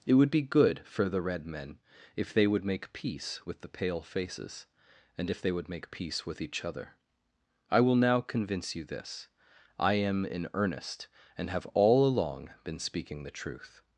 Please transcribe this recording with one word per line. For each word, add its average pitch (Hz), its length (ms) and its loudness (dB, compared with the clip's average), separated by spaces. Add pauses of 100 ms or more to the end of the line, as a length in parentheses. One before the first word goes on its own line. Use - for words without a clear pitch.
It 127 100 4
would 139 160 8
be 156 100 2
good 135 420 4
for - 260 0
the 92 120 -2
Red 87 240 -4
men 76 320 -10 (380)
if - 180 -4
they 107 140 6
would 101 180 2
make 95 280 -4
peace - 520 -8
with - 160 -10
the - 80 -14
Pale 90 320 -4
faces, - 640 -8 (520)
and 90 120 -4
if 95 120 -4
they 120 100 0
would 87 180 -4
make 85 220 -10
peace - 340 -8
with 80 160 -8
each - 220 -6
other. 82 320 -8 (760)
I 110 120 6
will 127 140 6
now 123 260 4
convince 101 540 -4
you 80 100 -8
this - 420 -12 (520)
I 98 140 4
am 98 320 2
in 87 280 -6
earnest, 92 540 -4 (300)
and 87 120 -4
have 87 180 -4
all 117 380 6
along 76 460 -2 (120)
been 82 160 -8
speaking 76 440 -8
the - 80 -10
truth." - 500 -12 (160)